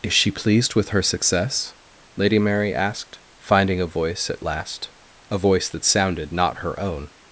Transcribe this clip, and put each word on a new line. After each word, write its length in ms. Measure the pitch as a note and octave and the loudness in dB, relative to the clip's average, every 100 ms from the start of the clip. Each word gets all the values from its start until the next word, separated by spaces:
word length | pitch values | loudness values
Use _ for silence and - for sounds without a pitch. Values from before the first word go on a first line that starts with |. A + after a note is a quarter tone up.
"Is 100 | G#2 | 0
she 180 | - G2+ | 2 0
pleased 420 | - A2 G#2+ A#2+ | 0 2 4 4
with 160 | A2+ G2+ | 0 2
her 120 | G2+ | 0
success?" 720 | F2+ - - F2+ A2+ - - - - - - | 0 0 0 0 0 -4 -6 -14 -20 -20 -16
Lady 240 | - G2+ G#2+ | -2 2 4
Mary 340 | G#2 G2+ G#2 | 2 0 0
asked, 460 | B1+ G2 - - - - - | 0 -2 -4 -12 -18 -20 -20
finding 420 | - G2 G2 F#2 | 2 4 4 0
a 60 | |
voice 440 | F2 E2+ E2 - - | -2 0 -2 -2 -6
at 120 | - | -6
last, 480 | D#2+ D#2 F2+ - - - - - - | -4 -6 -8 -12 -14 -16 -20 -20 -6
a 80 | G2+ | 0
voice 320 | G2+ F#2+ - | 2 2 0
that 160 | - | -4
sounded 480 | - G#2 F#2+ E2+ D2 | 0 2 2 -2 -4
not 280 | E2+ F2 B1+ | 0 0 0
her 200 | F2 - | -6 -4
own. 300 | G2 D2+ C#2+ - - | -4 -6 -10 -18 -20